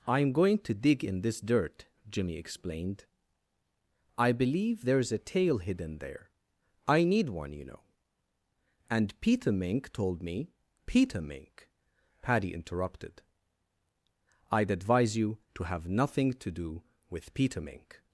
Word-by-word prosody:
"I'm 135 Hz, +2 st, +4 dB
going 190 Hz, +9 st, +6 dB
to 115 Hz, -, -3 dB
dig 130 Hz, +6 st, +3 dB
in 95 Hz, -2 st, -4 dB
this 115 Hz, +1 st, -1 dB
dirt," 120 Hz, +3 st, 0 dB, 0.2 s
Jimmy 95 Hz, -6 st, -3 dB
explained. 85 Hz, +3 st, -8 dB, 1.1 s
"I 120 Hz, +1 st, +5 dB
believe 170 Hz, -, +1 dB
there's 130 Hz, -1 st, +3 dB
a 110 Hz, -, 0 dB
tail 180 Hz, -, +2 dB
hidden 85 Hz, -5 st, -7 dB
there. -, -, -12 dB, 0.6 s
I 155 Hz, +4 st, +7 dB
need 200 Hz, +6 st, +4 dB
one, 75 Hz, -5 st, -8 dB
you 75 Hz, -1 st, -12 dB
know. 65 Hz, -, -17 dB, 1.1 s
And 110 Hz, -3 st, 0 dB
Peter 245 Hz, +2 st, +3 dB
Mink 95 Hz, +7 st, -2 dB
told 95 Hz, -4 st, -3 dB
me" 105 Hz, -, -6 dB, 0.3 s
"Peter 260 Hz, -, +4 dB
Mink!" 75 Hz, -3 st, -14 dB, 0.5 s
Paddy 110 Hz, -7 st, +2 dB
interrupted. 90 Hz, +2 st, -7 dB, 1.3 s
"I'd 105 Hz, -1 st, +3 dB
advise 110 Hz, +4 st, +3 dB
you 110 Hz, -1 st, 0 dB, 0.2 s
to 90 Hz, -, -7 dB
have 85 Hz, -1 st, -6 dB
nothing 135 Hz, +6 st, +2 dB
to 120 Hz, -5 st, -8 dB
do 85 Hz, -1 st, -8 dB, 0.3 s
with -, -, -10 dB
Peter 135 Hz, 0 st, 0 dB
Mink. -, -, -15 dB
110 Hz, 135 wpm, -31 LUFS, 90-135 Hz, 1.3 s, I